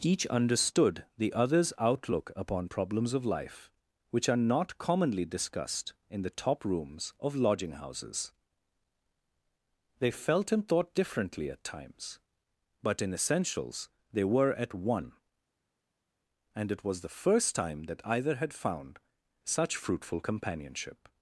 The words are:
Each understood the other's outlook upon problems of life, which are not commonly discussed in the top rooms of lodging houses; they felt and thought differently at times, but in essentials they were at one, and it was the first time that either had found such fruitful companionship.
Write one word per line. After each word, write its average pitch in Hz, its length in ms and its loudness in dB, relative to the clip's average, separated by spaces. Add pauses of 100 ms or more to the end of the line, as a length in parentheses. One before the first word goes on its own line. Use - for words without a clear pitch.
Each 180 240 4
understood 120 760 4 (120)
the 107 160 2
other's 151 440 4
outlook 113 580 0
upon 92 340 -2
problems 107 440 0
of 131 120 -2
life, 78 460 -4 (380)
which 120 200 2
are 123 80 6
not 120 420 2
commonly 151 460 2
discussed - 680 -6 (160)
in 101 140 -4
the 90 80 -2
top - 340 -2
rooms 80 540 -2
of 143 160 -4
lodging 101 380 2
houses; 65 580 -10 (1700)
they 123 100 4
felt 170 420 0
and 214 160 2
thought 170 280 2
differently 90 560 -2
at 65 120 -14
times, - 560 -12 (640)
but 104 180 2
in 95 140 -2
essentials 92 760 -2 (200)
they 104 140 2
were 131 300 4
at 120 200 -4
one, 92 380 -2 (1400)
and 104 160 -4
it 101 140 -6
was 92 160 -2
the - 120 -12
first 220 400 2
time 80 300 -2
that 80 220 -8
either 127 300 0
had 147 180 -4
found 71 460 -6 (440)
such - 320 -2
fruitful - 460 -4
companionship. 80 880 -6 (140)